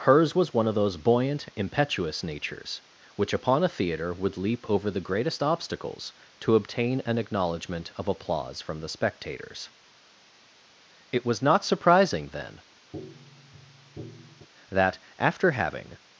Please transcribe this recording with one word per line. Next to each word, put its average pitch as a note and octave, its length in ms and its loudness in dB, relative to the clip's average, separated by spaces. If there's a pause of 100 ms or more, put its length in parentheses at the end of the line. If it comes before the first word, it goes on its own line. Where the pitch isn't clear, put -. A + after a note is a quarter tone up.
Hers D3 320 6
was F3 180 0
one A2+ 140 2
of A2 80 0
those G#2 240 0
buoyant, B2 480 2 (100)
impetuous G2 680 -2
natures, - 580 -10 (340)
which - 180 0
upon C3 300 2
a F3+ 60 2
theatre E2+ 460 -2
would F#2 200 -2
leap G#2 320 -4
over G2+ 220 2
the F#2 180 -4
greatest B2 360 -2
obstacles C#3+ 680 -4 (280)
to A2+ 160 4
obtain A#2+ 500 0
an A#2 140 0
acknowledgement F2 760 -4
of G2 100 -4
applause D2 540 -4
from D#2+ 180 -8
the D#2+ 100 -8
spectators. - 800 -6 (1400)
It B2 120 0
was A#2 200 0
not D#3 200 4
surprising, F3 640 4
then, - 340 -12 (2000)
that, F#2+ 300 2 (180)
after E3+ 320 2
having F2 480 -4 (220)